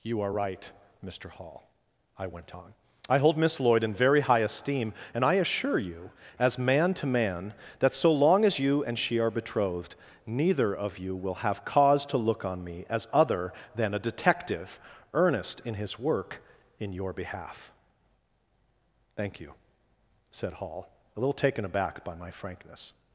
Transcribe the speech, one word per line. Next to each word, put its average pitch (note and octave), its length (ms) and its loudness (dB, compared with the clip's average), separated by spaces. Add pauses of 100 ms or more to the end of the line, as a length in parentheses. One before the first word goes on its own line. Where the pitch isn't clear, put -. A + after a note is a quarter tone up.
"You A2+ 200 -2
are G2 120 0
right, G2 400 -4 (320)
Mister F2+ 260 -12
Hall," E2 400 -18 (480)
I G2 100 -8
went E2+ 300 -14
on. F2 200 -18 (340)
"I C3 100 4
hold D3 200 4
Miss D#3+ 220 2
Lloyd A#2 240 6
in G#2+ 100 -2
very C3+ 280 4
high B2 180 4
esteem, A2+ 540 -2 (200)
and A#2+ 100 2
I D3 100 4
assure G3 440 0
you, F2+ 320 -6 (280)
as B2+ 200 2
man C#3 380 4
to - 100 -4
man, G#2+ 480 0 (260)
that C3+ 140 4
so D#3+ 180 4
long D#3 320 6
as G3+ 160 2
you C#3 240 2
and A#2 140 -4
she A#2 220 0
are A2+ 100 2
betrothed, G2+ 680 -2 (300)
neither B2+ 480 2
of F#2 240 -4
you F#2 180 -4
will F#2 200 -4
have G#2 280 -2
cause C#3+ 420 4
to C#3 120 -2
look A2 260 0
on F#2 200 -4
me F2 260 -10
as A2+ 240 -2
other G#2+ 400 2 (200)
than G#2+ 200 0
a G#2 60 -2
detective G2 800 -2 (340)
earnest D3 500 0
in A2 120 -4
his G#2 220 -6
work A#2+ 440 -4 (360)
in G2+ 140 -6
your F#2 200 -6
behalf." F2 600 -10 (1400)
"Thank G2+ 240 -6
you," C#2+ 140 -16 (760)
said - 240 -8
Hall, F2 360 -12 (260)
a G#2 40 -8
little C#3 140 0
taken C3 300 0
aback F#2 400 -2
by E2+ 120 -10
my F2 140 -12
frankness. - 640 -12 (220)